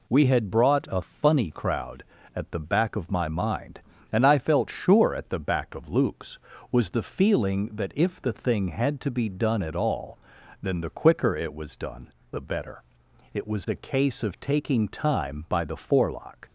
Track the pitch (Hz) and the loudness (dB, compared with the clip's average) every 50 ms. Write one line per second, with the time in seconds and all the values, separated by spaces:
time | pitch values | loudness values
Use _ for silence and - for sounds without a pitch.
0 | _ _ 113 143 151 127 131 123 113 95 101 113 120 135 143 143 - - 95 92 | _ _ 4 4 6 6 4 4 2 2 2 4 4 4 4 2 0 -2 -2 -2
1 | - _ - - - 147 160 143 107 80 - - - 95 80 69 64 64 64 65 | -2 _ -8 2 2 4 4 4 2 0 -4 -4 -2 -2 -2 -2 -4 -8 -12 -14
2 | - - - - - - _ 92 85 _ - 87 76 82 98 104 113 110 - 104 | -18 -20 -20 -20 -20 -10 _ -8 -8 _ -6 -8 -4 0 0 0 0 0 -2 -6
3 | 82 - 101 87 85 78 78 85 101 113 101 - - - - - _ - - - | -4 -2 -2 -2 0 -2 -2 -2 -2 -2 -4 -6 -8 -14 -18 -20 _ -20 -20 -20
4 | - _ - 113 127 139 151 139 - - 151 135 113 - - - - - 190 226 | -10 _ 0 4 6 6 4 4 4 2 2 2 2 -2 -6 -4 4 4 6 6
5 | 180 90 69 69 - _ 95 87 76 - 87 78 71 _ - 78 71 78 82 127 | 4 2 0 -4 -6 _ -6 -4 -2 -2 -2 -2 -4 _ -12 -12 -10 -2 0 0
6 | 143 104 - _ - - - - _ - - - - _ - 120 113 - - 117 | 0 0 -2 _ -18 -18 -18 -20 _ -20 -20 -20 -10 _ 2 2 2 2 0 -2
7 | 101 - - - 190 214 220 127 104 98 95 98 101 - 107 104 101 95 - - | -2 -2 0 2 4 4 4 4 2 2 0 0 -2 -4 -4 -6 -6 -4 0 0
8 | 165 185 - - - 123 110 - - 127 117 104 98 87 78 90 117 143 151 139 | 0 0 0 -4 -4 -4 -4 -2 -2 0 0 0 0 -2 -2 0 -2 -2 -2 -2
9 | - - 120 123 113 107 92 92 113 107 117 107 87 80 78 85 104 113 - - | -6 -4 -2 -2 -2 -2 -2 -2 0 0 2 0 -2 -2 -2 -2 0 0 -2 -4
10 | - - - _ - - - - - - - _ - 95 92 87 82 82 _ - | -6 -14 -16 _ -20 -20 -20 -20 -20 -20 -18 _ -4 -4 -2 -2 -4 -6 _ 4
11 | - 160 160 - - - 82 78 82 78 73 78 78 76 - _ 80 67 58 64 | 4 4 4 6 0 0 0 0 -4 -4 -6 -8 -10 -12 -8 _ -8 -8 -8 -12
12 | - - _ _ _ _ - - 67 - 92 80 - - 107 - _ _ _ _ | -16 -18 _ _ _ _ -12 -12 -6 -6 -6 -6 -6 -8 -14 -18 _ _ _ _
13 | _ _ _ _ - _ _ 107 - 104 107 101 - - 101 - - - - 135 | _ _ _ _ -20 _ _ -8 -4 -4 -4 -4 -2 -4 -6 -6 -6 -4 -2 0
14 | 139 139 - - - 101 - _ - - 139 151 - - 139 117 107 101 - - | 0 0 -2 -2 -4 -6 -6 _ -4 -2 -2 -2 0 0 0 0 0 0 -4 -2
15 | - 151 139 95 71 71 73 76 78 _ 90 85 85 76 80 - - - 139 135 | -2 0 0 0 -2 -4 -6 -8 -4 _ -2 -2 0 -2 -6 -10 -2 2 2 4
16 | 113 85 67 58 - - - _ - _ | 4 2 -2 -8 -12 -14 -18 _ -20 _